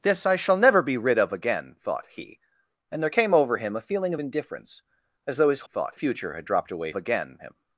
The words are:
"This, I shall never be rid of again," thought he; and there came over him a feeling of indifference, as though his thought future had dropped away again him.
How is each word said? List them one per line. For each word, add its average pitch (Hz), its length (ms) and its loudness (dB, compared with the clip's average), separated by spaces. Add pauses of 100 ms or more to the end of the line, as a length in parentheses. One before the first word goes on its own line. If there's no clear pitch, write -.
"This, 196 220 0
I 190 100 4
shall 185 220 2
never 208 240 6
be 131 160 -2
rid 117 220 2
of 95 120 2
again," 87 480 -4
thought - 280 -6
he; - 320 -16 (500)
and 156 140 -6
there 156 80 -2
came 214 240 2
over 127 220 4
him 104 180 -6
a 113 120 -6
feeling 185 280 -2
of 156 60 -4
indifference, 143 600 -10 (460)
as 135 80 -6
though 147 140 4
his 139 200 -2
thought - 280 -6
future 110 400 -6
had 80 120 -12
dropped 92 260 -2
away 80 240 -6
again 85 440 -6
him. - 160 -20 (240)